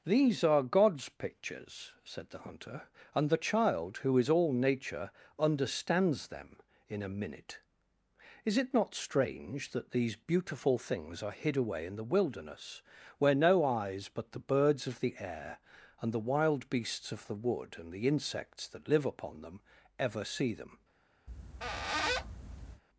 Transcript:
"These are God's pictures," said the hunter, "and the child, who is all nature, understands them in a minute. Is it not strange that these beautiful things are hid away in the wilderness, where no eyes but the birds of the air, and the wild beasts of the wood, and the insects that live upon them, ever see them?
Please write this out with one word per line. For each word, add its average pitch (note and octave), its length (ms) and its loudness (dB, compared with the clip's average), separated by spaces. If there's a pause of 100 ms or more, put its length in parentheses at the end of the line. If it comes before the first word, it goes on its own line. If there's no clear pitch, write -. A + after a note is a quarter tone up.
"These B3 380 4
are D3+ 200 6
God's F3+ 460 4
pictures," - 800 -10 (120)
said - 280 -10
the - 80 -12
hunter, - 500 -12 (240)
"and D3 160 2
the D#3+ 160 2
child, A2+ 520 2
who C3 200 4
is B2 140 4
all E3 200 4
nature, B2 600 0 (260)
understands D#3 920 2
them C#2 280 -14 (300)
in G#2 160 -6
a G2 120 -6
minute. F#2 440 -8 (840)
Is G#3 140 2
it C4 160 0
not G#3+ 220 2
strange G#2+ 760 -2
that - 220 -4
these A#2 240 0
beautiful D3 640 0
things E2+ 420 -6
are G#2 160 -6
hid D3+ 180 -2
away G2+ 300 -2
in G2 120 -8
the A2 120 -8
wilderness, B2 720 -2 (380)
where C#3+ 160 6
no E3+ 280 6
eyes G2+ 460 0
but - 220 -8
the B2+ 80 -8
birds C#3 480 4
of B2 140 -6
the - 180 -2
air, D#2 400 -10 (420)
and A2+ 100 -2
the A2 140 -4
wild D3 460 2
beasts - 400 -4
of - 160 -10
the G#2+ 80 -4
wood, G#2 420 -4
and E2+ 160 -12
the G#2 140 -2
insects - 600 -2
that - 200 -14
live D3 180 4
upon D#2 360 -6
them, E2+ 200 -14 (380)
ever A2 260 -2
see A#2+ 300 -2
them? - 240 -16 (2250)